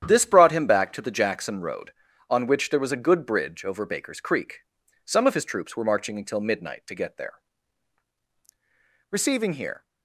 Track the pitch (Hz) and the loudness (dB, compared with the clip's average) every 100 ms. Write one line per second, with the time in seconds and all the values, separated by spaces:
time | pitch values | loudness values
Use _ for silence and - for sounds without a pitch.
0 | 170 233 - 190 170 160 131 98 95 - | 4 4 8 8 8 6 2 2 2 -4
1 | 123 113 101 92 - 98 85 - - _ | -8 0 0 0 -6 -6 -6 -8 -14 _
2 | _ _ _ 123 123 139 - 147 135 131 | _ _ _ -2 2 0 0 -2 -2 -2
3 | 123 180 123 104 71 85 95 95 101 76 | 2 2 2 -2 -2 -8 -8 -6 -6 -8
4 | - 78 - 151 - - _ _ _ _ | -10 -16 -4 -4 -4 -18 _ _ _ _
5 | - 214 262 156 - 101 82 - 110 104 | -2 2 2 0 -6 -8 -8 -4 0 0
6 | - 104 101 107 107 107 80 58 - 95 | -2 -10 -6 -4 -2 -4 -6 -14 -14 -8
7 | 87 - 64 - _ _ _ _ _ _ | -8 -8 -14 -14 _ _ _ _ _ _
8 | _ _ _ _ _ _ _ _ _ _ | _ _ _ _ _ _ _ _ _ _
9 | _ 202 - 262 214 143 82 - _ _ | _ -2 0 0 -2 -4 -8 -10 _ _